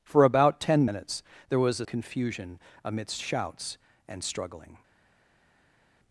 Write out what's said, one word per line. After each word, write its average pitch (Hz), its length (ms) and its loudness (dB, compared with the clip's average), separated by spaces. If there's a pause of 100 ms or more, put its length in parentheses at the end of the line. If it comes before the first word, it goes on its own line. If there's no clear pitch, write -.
For 147 200 6
about 139 360 4
ten 147 260 4
minutes, 104 400 -4 (260)
there 131 100 0
was 123 220 0
a 110 60 -6
confusion 110 760 -6 (260)
amidst 107 360 -6
shouts - 560 -6 (300)
and 92 180 -12
struggling. 85 520 -10 (1300)